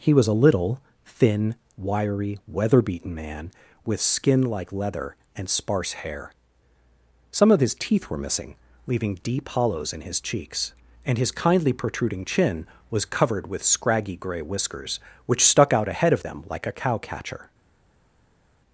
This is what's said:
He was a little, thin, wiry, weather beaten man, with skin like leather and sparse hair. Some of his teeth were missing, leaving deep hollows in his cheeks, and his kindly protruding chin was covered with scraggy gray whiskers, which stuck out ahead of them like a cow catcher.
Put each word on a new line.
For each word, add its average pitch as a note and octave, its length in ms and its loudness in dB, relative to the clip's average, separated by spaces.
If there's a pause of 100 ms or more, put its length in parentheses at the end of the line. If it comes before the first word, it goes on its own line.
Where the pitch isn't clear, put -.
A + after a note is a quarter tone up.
He D3+ 140 4
was B2+ 100 8
a A2 160 2
little, A#2+ 400 4 (240)
thin, G#2+ 480 2 (240)
wiry, G2+ 720 -4
weather A2+ 340 4
beaten F2+ 320 -6
man, D#2+ 380 -10 (340)
with G#2+ 160 -4
skin - 400 2
like G#2 320 -4
leather F2 420 -6 (200)
and F#2+ 120 -8
sparse - 460 -4
hair. D2 400 -10 (960)
Some G#3+ 220 6
of G3 80 6
his A#2+ 160 2
teeth - 340 -2
were D#2+ 80 -6
missing, C#2+ 380 -6 (320)
leaving G#2+ 340 -2
deep B2+ 280 -4
hollows G2+ 440 0
in D#2+ 80 -10
his E2+ 180 -6
cheeks, - 540 -8 (320)
and A#2+ 140 0
his B2 100 0
kindly E3+ 420 2
protruding G2+ 540 -4
chin F#2+ 400 0 (240)
was G#2+ 160 -2
covered A2 400 0
with F2+ 160 -8
scraggy G#2+ 540 0
gray F2 260 -8
whiskers, D2+ 580 -6 (280)
which - 180 2
stuck - 260 6
out G#2+ 160 2
ahead D3+ 260 2
of - 100 0
them D2 260 -10
like E2 180 -8
a G#2 80 -4
cow A#2+ 240 -2
catcher. - 520 -12 (1200)